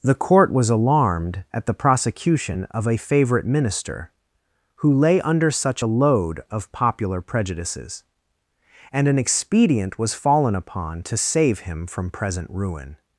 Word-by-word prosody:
The 135 +1 +3
court 190 +3 +5
was 125 -3 +2
alarmed 110 - +1
at 115 - -7
the - - -1
prosecution 130 - 0
of 115 +1 -4
a 115 -1 +1
favorite 125 0 +1
minister, 125 - -3 0.6
who 150 -1 +2
lay 160 +7 +4
under 160 0 +2
such 130 -1 -1
a 115 - -1
load 110 - +1
of 110 -2 -8
popular 105 -7 -2
prejudices; 95 -5 -6 0.9
and 140 +1 0
an 140 -1 +3
expedient 125 - +2
was 115 -1 -2
fallen 140 -7 +2
upon 85 -1 -9
to 115 - -6
save 130 - +2
him 85 -1 -10
from 90 0 -7
present 90 -6 -6
ruin. 80 -7 -8
115 Hz, 145 wpm, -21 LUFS, 95-140 Hz, 0.9 s, court